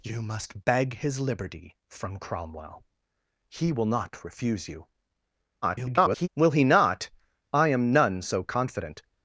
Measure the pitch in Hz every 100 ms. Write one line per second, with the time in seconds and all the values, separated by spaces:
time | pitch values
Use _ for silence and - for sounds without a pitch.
0 | 113 110 107 110 - 101 127 123 131 120
1 | 147 135 135 110 92 87 87 _ _ -
2 | 95 95 - 92 80 78 76 - _ _
3 | _ _ _ _ _ - 165 131 110 117
4 | 98 - 82 - 120 107 - 78 - _
5 | _ _ _ _ _ _ 95 87 127 123
6 | 175 - 180 - 165 147 131 185 123 95
7 | - - _ _ _ 143 160 131 120 139
8 | 120 92 90 98 90 123 127 - 78 -
9 | _ _